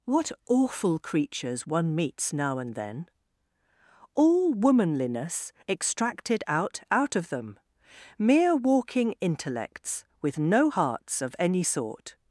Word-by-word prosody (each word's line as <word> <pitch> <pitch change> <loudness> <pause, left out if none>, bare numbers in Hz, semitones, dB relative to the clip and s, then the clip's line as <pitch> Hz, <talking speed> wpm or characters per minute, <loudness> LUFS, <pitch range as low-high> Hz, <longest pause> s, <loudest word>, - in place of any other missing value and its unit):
What 305 +5 +1 0.2
awful 245 -9 +2
creatures 140 -6 -3
one 165 0 0
meets 160 -2 -2
now 140 -3 -1
and 125 -2 -7
then! 110 +11 -9 1.1
All 335 +4 +5
womanliness 170 - +1 0.2
extracted 230 +3 -1
out 150 +2 -1
out 275 0 +2
of 180 -4 -2
them, 110 -7 -8 0.6
mere 305 +11 +5
walking 255 -4 +2
intellects 135 - -4 0.2
with 150 0 -3
no 225 - +4
hearts 175 - -1
of 130 -1 -5
any 175 0 +1
sort." 110 -8 -3
175 Hz, 115 wpm, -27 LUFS, -, 1.1 s, All